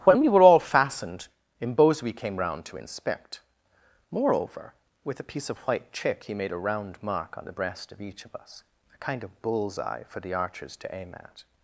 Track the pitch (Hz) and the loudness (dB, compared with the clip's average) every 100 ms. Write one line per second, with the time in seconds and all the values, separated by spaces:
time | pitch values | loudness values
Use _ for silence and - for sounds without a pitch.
0 | - 202 311 202 185 165 - 143 139 - | 8 6 6 10 10 10 6 2 2 -2
1 | 87 92 - _ _ _ 120 123 156 151 | -10 -10 -16 _ _ _ -4 4 4 4
2 | 117 - 107 95 87 78 - 76 - - | -4 -6 -6 -4 -4 -4 -10 -14 -14 -8
3 | - - - - _ _ _ _ _ _ | -6 -6 -10 -20 _ _ _ _ _ _
4 | _ 180 269 92 90 - - _ _ _ | _ -4 0 0 -2 -12 -18 _ _ _
5 | 147 127 - 147 - 117 - 120 - - | -10 -8 -8 -8 -8 -6 -2 -2 -4 -4
6 | 147 123 - 101 98 87 98 107 101 87 | -4 -4 -6 -6 -4 -4 -4 -4 -6 -10
7 | 107 92 82 - - 92 92 90 - 98 | -6 -6 -6 -12 -12 -6 -6 -6 -16 -14
8 | 101 90 107 - - - _ _ _ _ | -14 -14 -16 -16 -16 -20 _ _ _ _
9 | - 127 98 - 113 113 101 92 - 58 | -8 -8 -10 -8 -4 -2 -4 -6 -8 -8
10 | - - 92 92 90 - 71 - - 95 | -10 -12 -6 -4 -6 -8 -16 -14 -12 -12
11 | 87 - - - - _ | -12 -16 -20 -20 -20 _